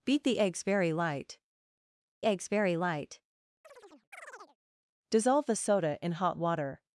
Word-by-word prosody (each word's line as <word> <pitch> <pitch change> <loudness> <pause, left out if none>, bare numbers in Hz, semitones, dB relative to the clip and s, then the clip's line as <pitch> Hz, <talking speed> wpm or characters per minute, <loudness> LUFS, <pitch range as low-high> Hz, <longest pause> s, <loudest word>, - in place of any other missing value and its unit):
Beat 285 +3 +1
the 240 -7 +1
eggs 195 -5 +1
very 195 -5 +2
light 160 -4 -3 0.9
eggs 195 -4 +1
very 205 -5 +2
light. 170 -4 -3 1.9
Dissolve 255 +6 +4
the 225 -5 0
soda 195 -11 +1
in 175 0 -3
hot 175 0 -1
water. 165 -5 -2
180 Hz, 120 wpm, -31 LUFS, 170-215 Hz, 1.9 s, Dissolve